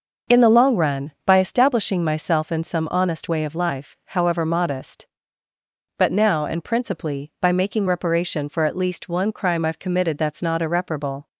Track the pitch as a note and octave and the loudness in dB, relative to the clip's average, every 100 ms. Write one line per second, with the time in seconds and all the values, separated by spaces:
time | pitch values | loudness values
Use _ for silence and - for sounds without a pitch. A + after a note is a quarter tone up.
0 | _ _ _ A#3+ A#3 A#3 C4+ G#3 D3+ C#3 | _ _ _ 6 6 6 4 2 0 0
1 | C#3+ _ - F#3+ F#3 - C4+ A#3+ - F3+ | -6 _ 2 4 4 2 2 2 0 0
2 | E3 D#3 - D#3+ D#3 D#3+ E3 E3 D#3+ F3+ | 0 -2 0 0 0 -4 -2 -4 -2 -2
3 | F#3 D#3+ - D#3+ D3+ D#3+ F3 C3+ - _ | -2 -2 -4 -2 -2 -2 -4 -4 -10 _
4 | _ F#3 F3 E3+ D#3+ E3 E3+ C3+ - - | _ -2 0 0 0 0 -2 -4 -8 -12
5 | - _ _ _ _ _ _ _ _ _ | -16 _ _ _ _ _ _ _ _ _
6 | F#3 G3 G#3+ D#3 D3+ E3 - A#3 - F3+ | 0 2 2 2 -2 -6 -2 -4 -2 -6
7 | D#3 C#3 D3 _ F3+ F3+ G3 G#3+ F#3+ F3+ | -4 -6 -8 _ 0 0 0 -2 -2 -2
8 | E3+ E3+ F3 D#3 C#3+ - D#3 F3 F#3 F3 | 0 0 -2 -4 -4 -2 -2 0 -4 -4
9 | - F3 G#3 - F#3 E3+ D#3+ D#3+ F3+ F3+ | -6 -2 -2 -2 -2 0 -2 -4 -4 0
10 | F3 D3 D3+ - E3+ E3 D#3+ F3 - D3+ | 0 0 -4 -2 -2 -2 0 -2 -2 -4
11 | C#3+ C#3 - | -4 -6 -12